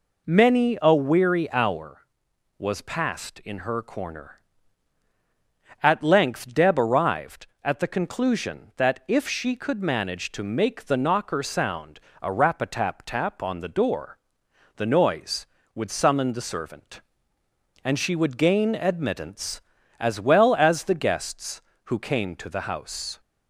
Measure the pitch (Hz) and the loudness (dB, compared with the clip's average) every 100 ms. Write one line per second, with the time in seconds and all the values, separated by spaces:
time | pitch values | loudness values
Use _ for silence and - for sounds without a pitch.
0 | _ _ - 170 240 247 240 220 156 160 | _ _ 2 6 6 6 2 4 4 4
1 | 135 170 185 175 160 127 113 80 78 69 | 4 2 4 0 0 0 0 0 -10 -20
2 | _ _ _ _ _ _ 101 104 - 160 | _ _ _ _ _ _ -4 -4 -6 -4
3 | 156 80 - - - 101 98 117 110 - | -4 -4 -12 -14 -12 -8 -6 -6 -8 -10
4 | 87 78 73 - _ _ _ _ _ _ | -10 -10 -16 -20 _ _ _ _ _ _
5 | _ _ _ _ _ _ _ - 151 160 | _ _ _ _ _ _ _ 2 2 2
6 | 151 196 139 113 127 123 180 151 113 131 | 4 4 4 -2 -6 2 4 4 2 2
7 | 160 80 67 - - _ - 143 175 190 | 2 -2 -8 -20 -20 _ -4 -2 -2 -2
8 | 170 - 254 220 101 71 - - 131 131 | -4 -2 0 0 -4 -10 -16 0 0 0
9 | - 254 - - 247 247 - 226 180 123 | -2 -2 0 -6 -4 -4 -6 -4 -2 -2
10 | 95 90 - - 101 120 233 - - 131 | -2 -6 -8 -8 -4 0 -2 -2 -2 0
11 | 143 196 - 147 139 - 120 82 76 76 | 2 0 -2 -6 -4 -2 -2 -4 -12 -20
12 | _ _ 92 98 151 - 117 - 98 - | _ _ -6 2 2 2 -6 -2 -4 -4
13 | - 120 180 - 95 87 85 123 247 85 | -8 -4 -4 -6 -8 -6 -6 -2 0 -2
14 | 67 - _ _ _ _ _ - 107 151 | -8 -20 _ _ _ _ _ -6 2 4
15 | 117 80 - - - _ _ - 110 - | 4 0 -8 -10 -10 _ _ -10 -8 2
16 | 160 139 131 120 - 85 80 73 _ - | 4 4 0 -4 -6 -8 -8 -14 _ -20
17 | _ _ _ _ _ _ _ _ 127 139 | _ _ _ _ _ _ _ _ -4 -2
18 | - 170 156 120 160 202 220 220 175 175 | -2 0 -2 2 2 2 0 -2 -2 -2
19 | 135 87 80 101 - - _ _ _ _ | -4 -4 -8 -10 -10 -10 _ _ _ _
20 | 117 101 107 170 233 233 156 165 - 170 | -4 -2 4 6 6 6 4 2 -2 0
21 | 120 82 - - - - _ _ - 113 | 0 0 -4 -12 -14 -14 _ _ -6 -6
22 | - 131 98 82 90 95 104 82 - - | -2 -2 -2 -8 -8 -8 -6 -8 -8 -12
23 | - - _ _ | -10 -12 _ _